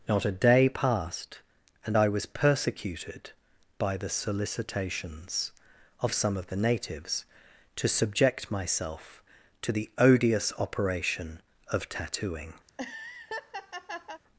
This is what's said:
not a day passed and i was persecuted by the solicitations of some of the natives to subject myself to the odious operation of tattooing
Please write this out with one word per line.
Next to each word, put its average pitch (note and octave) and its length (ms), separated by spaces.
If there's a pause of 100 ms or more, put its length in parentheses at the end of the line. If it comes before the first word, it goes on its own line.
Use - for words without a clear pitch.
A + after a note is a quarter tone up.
not G2+ 180
a G#2+ 60
day B2 380
passed A2 680 (460)
and A2 120
i G#2+ 140
was G2+ 180
persecuted - 1040 (480)
by G2 180
the F#2+ 120
solicitations G2 1400 (480)
of A#2 120
some G2+ 240
of F2+ 120
the F#2 80
natives G2+ 680 (520)
to - 120
subject - 600
myself E2+ 720 (400)
to A#2 100
the G#2+ 260
odious A#2+ 600
operation F2+ 800 (300)
of F#2 180
tattooing D#2+ 680 (1800)